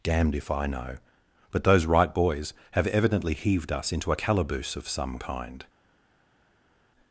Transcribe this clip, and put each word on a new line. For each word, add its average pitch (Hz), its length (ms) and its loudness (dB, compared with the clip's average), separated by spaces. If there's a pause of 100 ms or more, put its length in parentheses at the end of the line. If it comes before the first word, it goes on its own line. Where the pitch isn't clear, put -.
"Damned 80 320 2
if 73 140 -6
I 71 180 -2
know; 64 300 -8 (540)
but 92 120 -2
those 95 220 6
right 82 280 4
boys 80 400 0 (180)
have 90 160 0
evidently 101 460 2
heaved 90 380 -2
us 71 200 -4
into 82 200 -2
a 76 40 2
calaboose 73 640 -2
of 67 120 -10
some 65 300 -6
kind!" 64 480 -10 (1500)